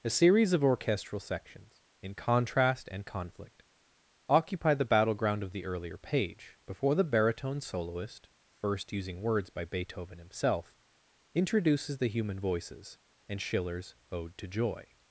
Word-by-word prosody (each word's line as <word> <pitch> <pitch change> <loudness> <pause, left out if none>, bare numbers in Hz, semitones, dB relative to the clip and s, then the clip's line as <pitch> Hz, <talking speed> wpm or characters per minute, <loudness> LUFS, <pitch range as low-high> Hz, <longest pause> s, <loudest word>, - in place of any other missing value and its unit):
A 115 - -1
series 185 - +7
of 175 -5 +4
orchestral 120 -6 +1
sections, - - -10 0.2
in 95 +1 -10
contrast 125 +3 +2
and 100 +1 -8
conflict, 90 -5 -10 0.7
occupy 165 -1 +4
the 140 -1 +1
battleground 110 -3 +3
of 95 - -7
the 95 -1 -7
earlier 90 -3 -6
page - - -3
before 140 +9 +1
the 195 - +5
baritone 135 - +1
soloist, 90 -8 -7 0.2
first 100 -2 -4
using 95 -3 -6
words 110 -4 0
by 85 - -6
Beethoven 90 0 -7
himself, 85 +1 -2 0.6
introduces 155 -7 +2
the 125 - +2
human 105 -3 -3
voices 90 -3 -5 0.3
and 100 -1 -5
Schiller's 90 -1 -3 0.2
"Ode 85 0 -7
to 100 - -9
Joy." 110 +4 -3
105 Hz, 140 wpm, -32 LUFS, 90-135 Hz, 0.7 s, series